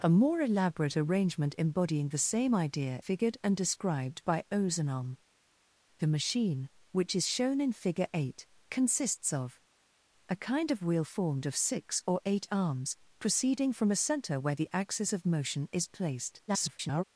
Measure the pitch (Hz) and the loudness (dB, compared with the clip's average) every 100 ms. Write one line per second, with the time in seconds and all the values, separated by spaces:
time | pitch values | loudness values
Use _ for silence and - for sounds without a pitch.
0 | 165 175 277 330 269 202 185 160 147 156 | 6 6 6 4 2 2 0 0 0 0
1 | 151 190 185 160 143 - 160 170 175 151 | 2 2 2 0 -2 0 0 0 0 0
2 | 147 147 - 220 254 214 156 147 135 127 | -2 -2 0 0 2 2 0 -2 -4 -4
3 | - 190 233 - 208 196 180 - 190 147 | -4 0 0 0 0 0 0 -2 -2 0
4 | 131 - - 165 - 202 190 170 147 131 | -2 -4 -2 -2 0 0 0 0 -2 -2
5 | 127 127 _ _ _ _ _ _ _ _ | -6 -8 _ _ _ _ _ _ _ _
6 | 156 151 - 240 214 135 135 - - 185 | 2 2 0 0 0 0 -6 -14 -4 -2
7 | 185 190 - - 254 277 277 214 190 170 | 0 0 0 0 0 2 0 0 -2 0
8 | 180 170 135 - - - _ - 254 - | -2 0 -2 -6 -20 -20 _ 0 2 2
9 | 269 - - 143 127 - _ _ _ _ | -2 -2 -2 -2 -4 -10 _ _ _ _
10 | _ _ - 185 - 277 320 233 170 165 | _ _ -6 -6 -2 0 0 0 2 2
11 | 151 - 175 135 139 - - 240 - - | 0 0 0 0 -2 -2 -2 -2 -4 -4
12 | - 180 196 202 - 196 180 131 131 - | 0 0 0 -2 0 0 0 -2 -4 -8
13 | - _ 214 - 254 269 269 240 208 202 | -16 _ -2 0 0 2 0 2 2 2
14 | - 302 - 139 143 143 156 180 196 - | 0 -2 -2 -2 0 -2 -2 -2 -4 -4
15 | 208 196 175 160 135 143 143 180 - - | -2 0 0 0 0 -4 -2 -4 -4 -4
16 | 175 127 - - - 196 - - - 147 | -4 -4 -8 -12 -4 -2 -2 -6 -2 -2
17 | - | -2